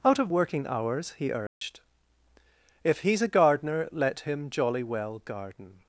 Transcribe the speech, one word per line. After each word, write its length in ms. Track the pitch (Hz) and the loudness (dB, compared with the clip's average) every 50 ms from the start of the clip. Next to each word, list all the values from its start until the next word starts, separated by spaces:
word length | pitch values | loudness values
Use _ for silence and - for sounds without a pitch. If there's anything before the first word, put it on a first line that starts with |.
| - | 6
Out 120 | 262 269 | 4 4
of 140 | 269 262 190 | 4 0 0
working 360 | 170 175 175 - - 147 135 | 2 2 2 2 -2 -4 -4
hours," 460 | - 131 113 113 113 120 143 170 - | -2 -4 -2 -2 -2 -2 -4 -6 -8
he 220 | - - 147 135 - | -8 -6 -4 -4 -2
urged." 480 | 117 104 - _ _ - - - - _ _ _ _ _ _ _ _ _ _ _ _ _ _ _ _ _ _ _ _ _ | -4 -6 -8 _ _ -12 -12 -12 -18 _ _ _ _ _ _ _ _ _ _ _ _ _ _ _ _ _ _ _ _ _
If 160 | 165 151 - | 0 0 2
he's 200 | - 190 220 202 | 2 2 2 2
a 60 | 233 | 0
gardener, 640 | 214 - 190 165 151 147 143 151 151 156 160 160 - | 2 6 6 6 6 6 4 0 -4 -2 -2 -4 -4
let 300 | - 151 139 135 139 - | -2 0 0 0 0 -4
him 280 | - 151 147 147 147 143 | -6 -6 -4 -4 -6 -6
jolly 340 | - 156 135 120 120 127 123 | -2 0 0 0 0 -2 -4
well 360 | 117 117 110 107 107 110 110 _ | -4 -4 -4 -4 -6 -8 -12 _
garden." 520 | - 113 101 98 98 92 - 98 92 95 92 92 | -10 -10 -8 -10 -12 -12 -16 -20 -20 -20 -20 _